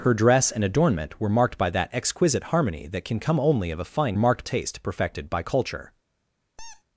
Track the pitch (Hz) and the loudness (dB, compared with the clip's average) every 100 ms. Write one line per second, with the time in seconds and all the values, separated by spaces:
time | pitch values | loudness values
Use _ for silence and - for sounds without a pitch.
0 | 127 110 113 131 - 110 101 131 165 85 | 2 4 6 6 2 0 0 2 2 2
1 | 78 - 107 110 123 - 90 92 85 123 | -4 -4 0 2 2 2 0 0 -2 -4
2 | - - 175 113 - 165 127 78 78 92 | -6 0 2 2 0 0 0 -4 -8 -8
3 | - 113 - 160 143 135 87 80 90 - | -4 -4 0 0 2 0 -2 -4 -6 -2
4 | 143 95 117 120 - 120 71 - - - | -2 2 2 2 -2 -4 -4 -8 -10 -2
5 | 87 - 73 87 85 139 113 65 65 _ | -4 -4 -6 -6 -2 -2 -2 -8 -14 _
6 | _ _ _ _ _ - 906 831 _ | _ _ _ _ _ -16 -16 -16 _